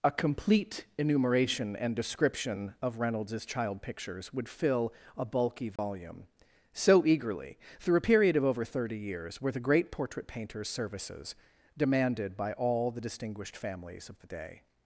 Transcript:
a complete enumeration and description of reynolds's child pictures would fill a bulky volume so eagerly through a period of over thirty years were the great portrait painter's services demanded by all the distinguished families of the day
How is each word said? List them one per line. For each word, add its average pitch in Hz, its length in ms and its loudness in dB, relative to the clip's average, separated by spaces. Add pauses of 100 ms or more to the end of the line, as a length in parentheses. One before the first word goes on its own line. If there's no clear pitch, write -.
a 143 80 6
complete - 720 2 (120)
enumeration 127 760 2
and 117 200 -2
description 107 840 0
of 120 160 -2
reynolds's 113 480 -2
child 104 380 -4
pictures - 500 -10
would 127 160 -4
fill 123 420 0 (240)
a 135 100 -4
bulky 120 440 0
volume 98 540 -6 (500)
so 185 320 8
eagerly 113 540 0 (200)
through 170 180 2
a 170 100 2
period 214 280 6
of 143 80 6
over 123 220 2
thirty 113 320 -4
years 90 460 -6
were 135 80 0
the 127 80 -6
great 143 320 4
portrait - 340 -6
painter's 107 420 -8
services 98 680 -8 (420)
demanded 127 580 2
by 104 180 -2
all 120 360 0
the 117 120 -6
distinguished 107 540 -8
families 90 540 -8
of - 120 -18
the - 60 -20
day 85 360 -10 (220)